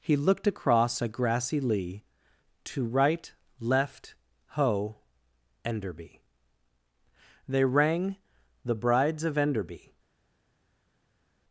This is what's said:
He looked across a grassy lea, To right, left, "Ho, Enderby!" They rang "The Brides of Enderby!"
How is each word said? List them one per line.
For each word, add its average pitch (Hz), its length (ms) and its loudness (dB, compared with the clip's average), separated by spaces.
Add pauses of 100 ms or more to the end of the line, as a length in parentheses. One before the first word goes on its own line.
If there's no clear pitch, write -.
He 151 140 2
looked 165 320 2
across 120 540 2
a 120 60 -2
grassy 120 520 0
lea, 104 440 -2 (640)
To - 180 -6
right, 135 480 0 (280)
left, 131 560 -2 (340)
"Ho, 107 480 -2 (680)
Enderby!" 95 560 -8 (1300)
They 135 180 2
rang 160 520 0 (460)
"The 120 120 -2
Brides 135 480 0
of 151 140 -2
Enderby!" 110 560 -2 (1600)